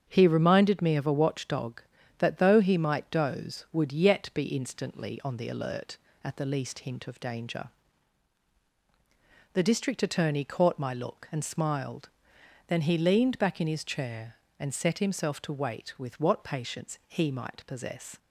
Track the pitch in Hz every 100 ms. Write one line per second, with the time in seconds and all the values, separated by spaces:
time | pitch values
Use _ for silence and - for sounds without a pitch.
0 | _ - 180 160 170 190 202 190 170 151
1 | 151 143 156 - - 139 120 - _ _
2 | _ _ 170 160 185 214 190 180 156 143
3 | - 165 139 - - - - 160 147 143
4 | 196 190 - 151 143 143 127 - 139 -
5 | 110 117 139 117 117 123 117 - - -
6 | _ _ 139 - 139 139 127 - - 123
7 | - 123 127 117 117 - 123 _ _ _
8 | _ _ _ _ _ _ _ _ _ _
9 | _ _ _ - _ 185 175 233 - 240
10 | 196 - 160 147 139 - 175 - 135 123
11 | 120 - - 156 - - 156 143 123 120
12 | - _ _ _ - - _ 170 151 170
13 | 170 208 262 247 190 - 160 156 - -
14 | 127 113 113 - _ _ 143 - 170 -
15 | 202 185 156 143 - 139 135 113 - -
16 | 123 - 156 214 - 139 117 - - -
17 | _ - 156 131 - - - 127 120 -
18 | - - _